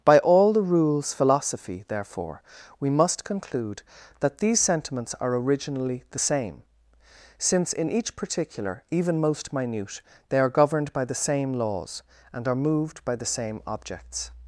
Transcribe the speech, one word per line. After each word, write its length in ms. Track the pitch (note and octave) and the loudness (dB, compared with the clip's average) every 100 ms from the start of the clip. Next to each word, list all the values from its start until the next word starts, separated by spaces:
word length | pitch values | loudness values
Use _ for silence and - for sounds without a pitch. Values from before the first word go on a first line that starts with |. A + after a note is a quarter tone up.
By 140 | - D3 | 8 8
all 320 | - F3+ G#3 | 8 6 6
the 100 | A3 | 4
rules 500 | F#3 F3 D#3 D3 C#3+ | 2 2 2 0 -4
philosophy, 720 | - C3+ A#2+ - - - F#2 G#2 | 0 4 4 0 -8 -10 -12 -8
therefore, 540 | G#2+ G2+ - E2 D2 _ - - - | -8 -8 -10 -10 -12 _ -20 -20 -6
we 100 | C#3 | 0
must 340 | C#3+ F3 - | 4 4 2
conclude, 600 | - G3 - B2+ A2 G2+ _ - - _ | -6 -8 -4 -6 -6 -10 _ -20 -20 _
that 200 | C#3+ - | -4 0
these 200 | G#3 A3+ | 0 2
sentiments 540 | - D#3+ - C3 A#2 - | 2 0 -2 -8 -8 -6
are 140 | B2+ | -2
originally 680 | B2 B2 C#3 - C#3 B2+ B2+ _ | -2 0 -2 -2 -4 -4 -6 _
the 100 | C3 | -6
same; 460 | - D3 G#2+ C2 _ _ _ _ _ - - _ | -2 -2 -4 -10 _ _ _ _ _ -20 -20 _
since, 360 | - F#3 E3+ | 0 0 0
in 180 | - D#3+ | -2 0
each 240 | A3+ - | -2 -4
particular, 680 | - - - D#3 - G2 F2+ _ | -8 -6 -4 -6 -6 -6 -6 _
even 280 | E3 F3 D#3+ | -2 0 0
most 340 | D#3 D3 - | 0 -2 -4
minute, 480 | C#3 B2 A2 G2 - _ - _ | -4 -4 -4 -8 -12 _ -20 _
they 100 | C3+ | 2
are 100 | C3 | 2
governed 440 | D3+ D3 D#3 D3 | 4 4 4 -2
by 120 | C#3 | -4
the 100 | B2+ | -4
same 380 | C3 - C#3+ C3+ | -4 -2 -2 -2
laws, 480 | B2+ A2 F#2+ - - _ - - | -2 -2 -2 -6 -14 _ -20 -14
and 140 | B2+ B2 | -6 -2
are 80 | |
moved 480 | B2+ D3 D#3 D#3 - | 0 2 0 -2 -6
by 120 | - | -6
the 100 | A#2+ | -4
same 360 | A#2 - A2 G#2+ - | -4 -6 -6 -8 -10
objects. 640 | G#2+ - F2+ - - - - | -10 -10 -14 -10 -12 -12 -16